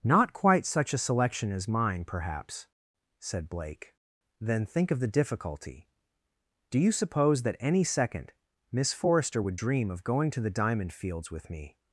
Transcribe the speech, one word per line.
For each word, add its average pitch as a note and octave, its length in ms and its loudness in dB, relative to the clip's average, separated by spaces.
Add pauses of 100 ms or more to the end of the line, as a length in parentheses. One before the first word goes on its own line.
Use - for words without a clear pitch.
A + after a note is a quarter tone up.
"Not F3+ 300 4
quite F#3+ 320 4
such - 280 0
a C#3 40 -2
selection A#2+ 540 0
as F#2+ 160 -4
mine, G#2+ 380 0
perhaps," E2 640 -8 (520)
said E2 300 -6
Blake. D#2 460 -10 (440)
"Then A2 260 0
think F3 240 0
of C3+ 100 0
the B2 80 0
difficulty. F2 800 -2 (840)
Do B2 80 2
you G#3 140 4
suppose D3 500 2
that A#2 160 -2
any E3+ 240 2
second A#2 500 -2 (380)
Miss C3 220 0
Forrester E3 500 2
would F#2+ 160 -2
dream A2+ 360 0
of F2+ 120 -6
going C#3+ 300 0
to B2+ 80 -4
the A2 100 0
diamond G#2+ 420 0
fields E2+ 380 -8
with E2 200 -10
me?" D2+ 280 -12 (160)